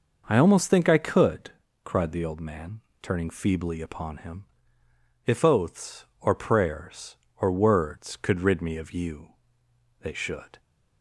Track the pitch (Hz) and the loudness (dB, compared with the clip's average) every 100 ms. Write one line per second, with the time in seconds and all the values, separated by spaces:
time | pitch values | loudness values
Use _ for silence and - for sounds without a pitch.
0 | _ _ - 110 180 196 - 190 165 160 | _ _ 0 4 6 6 4 2 4 2
1 | - 190 127 78 - _ _ _ - 98 | 4 2 2 0 -18 _ _ _ -4 -2
2 | 82 85 82 78 80 76 82 110 _ _ | -2 -4 -6 -6 -12 -12 -14 -16 _ _
3 | - 92 82 - 104 92 85 82 80 - | -6 -4 -4 -4 -2 0 -2 -8 -10 -10
4 | 80 76 85 87 - _ _ _ _ _ | -10 -10 -14 -16 -18 _ _ _ _ _
5 | _ _ - 117 160 123 82 - - - | _ _ -2 2 4 2 0 -10 -16 -16
6 | - _ - 95 - 110 87 76 - - | -20 _ -2 -2 2 2 2 -2 -14 -18
7 | - _ _ _ 98 92 107 98 76 - | -20 _ _ _ -2 2 4 4 0 -8
8 | - - - 92 95 87 82 80 78 90 | -16 -8 -4 0 2 0 -4 -8 -8 -8
9 | 85 73 - _ _ _ _ _ _ _ | -8 -8 -18 _ _ _ _ _ _ _
10 | - - - 73 - - _ _ _ _ | -12 -8 -8 -10 -12 -20 _ _ _ _